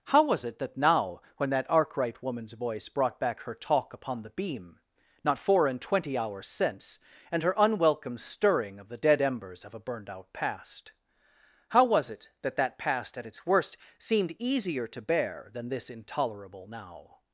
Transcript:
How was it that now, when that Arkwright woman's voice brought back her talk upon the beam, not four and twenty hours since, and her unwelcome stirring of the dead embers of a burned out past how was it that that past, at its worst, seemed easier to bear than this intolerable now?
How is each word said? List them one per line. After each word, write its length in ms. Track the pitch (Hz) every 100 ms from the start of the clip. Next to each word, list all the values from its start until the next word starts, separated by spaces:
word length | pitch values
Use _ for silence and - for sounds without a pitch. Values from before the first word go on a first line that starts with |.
How 180 | - 285
was 200 | 302 170
it 160 | 120 -
that 180 | 131 131
now, 440 | 147 160 95 87 _ _
when 120 | 139
that 180 | 135 -
Arkwright 520 | 160 156 - 120 -
woman's 300 | 131 120 113
voice 360 | 110 120 110 -
brought 300 | - 127 -
back 220 | 123 117
her 140 | -
talk 380 | 113 - 143 -
upon 300 | - - 120
the 80 | 107
beam, 480 | - 196 127 87 - _ _ _ _
not 160 | 151 143
four 280 | - 196 147
and 120 | 127
twenty 380 | - - 147 127
hours 300 | 113 98 -
since, 520 | - 175 98 - - - - -
and 120 | 165
her 100 | 165 185
unwelcome 600 | 214 214 160 147 127 120
stirring 600 | - - 208 156 101 98
of 100 | 98
the 80 | 120
dead 240 | 156 143
embers 420 | 135 123 98 90
of 100 | 101
a 60 | 113
burned 300 | 117 117 101
out 220 | 95 -
past 600 | - 143 98 - - - _ _ _ _ _ _ _ _
how 160 | 233
was 240 | 254 196 131
it 200 | 107 - _
that 160 | 139 139
that 200 | 131 -
past, 400 | 156 131 110 127
at 80 |
its 220 | 113 - -
worst, 300 | 190 - - - _
seemed 380 | - 220 175 -
easier 480 | 240 269 196 135 117
to 140 | 127
bear 520 | 107 165 110 82 95
than 160 | 120 120
this 220 | 127 -
intolerable 760 | 113 107 - 127 104 95 95 95
now? 540 | 113 95 82 71 - _